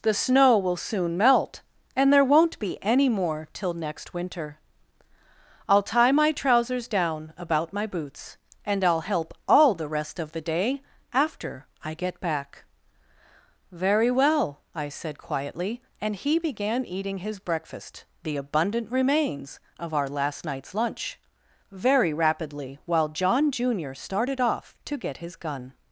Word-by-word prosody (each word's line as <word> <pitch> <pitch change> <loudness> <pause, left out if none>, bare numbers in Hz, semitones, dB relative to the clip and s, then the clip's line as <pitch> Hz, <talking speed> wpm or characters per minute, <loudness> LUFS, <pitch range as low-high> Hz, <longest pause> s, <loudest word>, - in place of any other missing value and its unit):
The 220 - +3
snow 255 0 +6
will 180 -3 0
soon 175 -3 -2
melt, 240 +9 +4 0.3
and 275 +1 +5
there 280 -1 +7
won't 315 +5 +5
be 205 -4 -5
any 250 +7 +4
more 170 -9 -1
till 180 -3 -3
next 155 +1 -8
winter. 175 -4 -6 1.1
I'll 200 +1 +6
tie 240 +4 +4
my 305 +2 +5
trousers 250 -4 +1
down 160 -6 -2
about 165 -2 -1
my 205 +2 -2
boots, 165 -9 -8 0.3
and 200 -2 0
I'll 170 -2 +3
help 170 -3 -3
all 285 -8 +7
the 160 -3 -5
rest 150 +2 -4
of 160 -3 -5
the 165 0 -6
day 185 - -1 0.3
after 265 - -1 0.2
I 155 - -4
get 180 +2 -5
back." 145 -5 -4 1.1
"Very 200 +6 +2
well," 265 - +2
I 150 -3 -4
said 150 +1 -7
quietly: 180 - -5 0.2
and 215 0 -2
he 290 - +1
began 250 -6 -2
eating 195 0 -5
his 210 +1 -6
breakfast 165 -3 -6 0.2
the 155 -2 -4
abundant 175 - -1
remains 260 - 0 0.2
of 170 -1 -7
our 145 -2 +1
last 140 +2 -3
night's 140 +4 -7
lunch 230 +2 -2 0.5
very 195 - +3
rapidly, 150 -4 -1
while 165 -3 +2
John 185 - +2
junior 235 - -2
started 240 - -2
off 245 - -1
to 290 - -4
get 140 - -6
his 170 +1 -10
gun. 135 -5 -8
185 Hz, 150 wpm, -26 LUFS, 155-245 Hz, 1.1 s, there